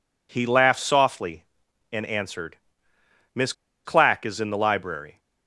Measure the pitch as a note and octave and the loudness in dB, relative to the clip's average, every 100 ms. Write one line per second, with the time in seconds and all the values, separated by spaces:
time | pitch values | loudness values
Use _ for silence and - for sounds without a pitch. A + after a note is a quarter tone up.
0 | _ _ _ B2 A#2+ B2+ C3 B2 - C#3+ | _ _ _ -4 2 4 4 2 2 2
1 | C3 - F#2 D#2+ _ _ _ _ _ G#2+ | 2 0 -10 -10 _ _ _ _ _ -8
2 | A2 G#2+ G2 - D#2+ _ _ _ _ _ | -6 -6 -6 -10 -12 _ _ _ _ _
3 | _ _ _ A#2 B2+ - _ _ - E3 | _ _ _ -6 -4 -6 _ _ 0 4
4 | C#3 G#2 A2+ G2 G#2+ G2+ G#2+ G2+ F2+ D2+ | 4 2 -6 -6 -6 -2 0 0 -4 -12
5 | D2+ _ _ _ | -14 _ _ _